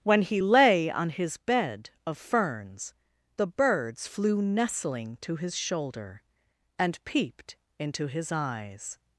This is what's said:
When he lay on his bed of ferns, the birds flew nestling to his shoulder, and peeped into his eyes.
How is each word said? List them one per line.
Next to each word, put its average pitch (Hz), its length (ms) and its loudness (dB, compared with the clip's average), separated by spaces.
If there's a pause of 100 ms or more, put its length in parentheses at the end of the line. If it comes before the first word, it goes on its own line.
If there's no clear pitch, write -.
When 214 180 6
he 196 200 0
lay 196 500 6
on 165 200 -2
his 165 280 -4
bed 151 520 -2 (160)
of 156 100 -4
ferns, 110 800 -2 (420)
the 202 120 0
birds 165 580 0
flew 208 360 0
nestling 160 800 -2
to 165 140 -4
his 175 200 -6
shoulder, 120 680 -6 (560)
and 180 260 0
peeped - 520 -4 (220)
into 147 280 -4
his 156 260 -6
eyes. 113 680 -6 (180)